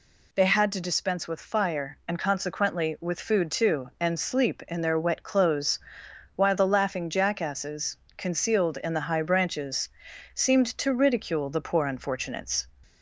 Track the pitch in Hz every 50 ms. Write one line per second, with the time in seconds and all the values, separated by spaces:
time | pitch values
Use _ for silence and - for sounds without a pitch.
0 | _ _ _ _ _ _ _ - 185 185 190 214 208 202 - 196 170 180 - -
1 | - 190 180 175 - - 165 - - - - 214 202 175 160 147 139 139 147 _
2 | _ - 175 170 - 196 196 185 - 185 - - 202 196 - 175 160 160 151 -
3 | - 170 175 - - - 220 202 175 156 - - 226 208 165 139 127 127 _ _
4 | 175 170 170 160 - - - 262 262 190 - - - - 180 170 165 160 160 160
5 | 160 170 170 - _ - - 202 185 170 151 143 143 - - - - - - -
6 | - - - - - _ _ - 196 196 196 190 196 190 202 202 196 196 - 180
7 | 175 165 - 190 190 202 202 - 175 147 139 - - 147 151 151 - - - _
8 | _ _ _ - - 185 170 - - 226 226 202 180 165 151 - - 165 165 156
9 | 143 156 165 160 160 160 180 185 180 175 - 151 143 139 131 - - - - -
10 | - - - - - - - - - - 262 262 254 233 - - - 277 262 240
11 | 277 277 247 214 - - 170 151 143 139 139 160 - - - 165 147 139 131 131
12 | - 143 127 127 - - - - - - - - - - - - - _ _ _